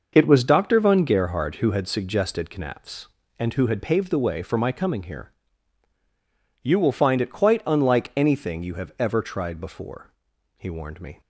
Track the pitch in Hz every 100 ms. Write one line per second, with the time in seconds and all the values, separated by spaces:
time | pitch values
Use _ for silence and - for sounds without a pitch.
0 | _ 156 147 139 123 151 202 226 208 196
1 | 147 98 87 87 76 - 113 101 92 -
2 | 95 101 95 - 80 98 73 - - -
3 | - _ _ _ 117 127 123 107 - 170
4 | 180 151 120 82 92 117 120 - 185 120
5 | 85 69 - _ _ _ _ _ _ _
6 | _ _ _ _ _ _ 123 190 160 -
7 | 139 131 123 - 202 233 - 151 131 123
8 | - - 147 139 - 82 87 85 95 -
9 | 113 113 - 101 87 80 82 - - -
10 | - _ _ _ _ _ 90 82 76 85
11 | 78 -